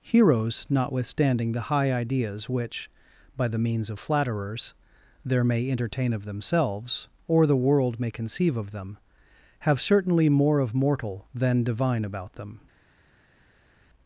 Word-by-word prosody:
Heroes, 130 - +3
notwithstanding 130 -2 0
the 115 +1 -5
high 140 -3 +2
ideas 120 -3 -3
which, 120 -3 -4 0.5
by 125 -2 +1
the 115 -1 -3
means 115 -1 -1
of 105 -2 -8
flatterers, 115 -6 -3 0.5
there 125 -1 +1
may 120 +1 +1
entertain 125 -1 -2
of 105 -2 -6
themselves, 110 - -2 0.2
or 165 -1 +5
the 145 -3 +4
world 130 -2 +2
may 120 -2 -2
conceive 115 +8 -1
of 100 -3 -6
them, 100 -1 -11 0.6
have 145 -4 +2
certainly 180 -6 +4
more 145 +1 +4
of 130 -5 -1
mortal 130 -8 -1
than 125 -1 +1
divine 120 -1 0
about 95 -2 -9
them. 105 +1 -14
125 Hz, 135 wpm, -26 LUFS, 110-140 Hz, 0.6 s, or